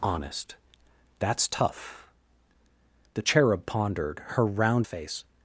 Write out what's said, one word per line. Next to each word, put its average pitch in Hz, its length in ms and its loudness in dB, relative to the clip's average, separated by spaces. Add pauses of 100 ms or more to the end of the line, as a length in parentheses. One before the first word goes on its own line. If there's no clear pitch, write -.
"Honest." 82 520 -4 (640)
"That's 104 280 0
tough." - 600 -4 (1040)
The 110 80 -4
cherub 113 460 4
pondered, 87 640 -2
her 117 180 4
round 110 400 2
face. 82 420 -8 (220)